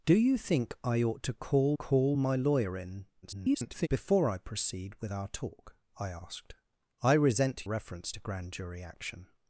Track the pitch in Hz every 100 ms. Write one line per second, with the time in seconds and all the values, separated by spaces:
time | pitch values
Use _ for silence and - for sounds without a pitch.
0 | - 196 247 262 - 156 117 - 123 120
1 | 117 - - 117 - 139 139 147 - 135
2 | 135 143 135 131 135 143 98 92 92 95
3 | 95 _ 92 98 95 285 - - 170 135
4 | - 196 139 92 - 107 - 92 95 -
5 | 107 101 98 - 104 - - _ _ -
6 | 98 87 90 - _ - _ _ _ _
7 | 123 151 147 110 135 - 98 107 - 87
8 | - - - 95 90 90 90 87 85 -
9 | - 90 90 _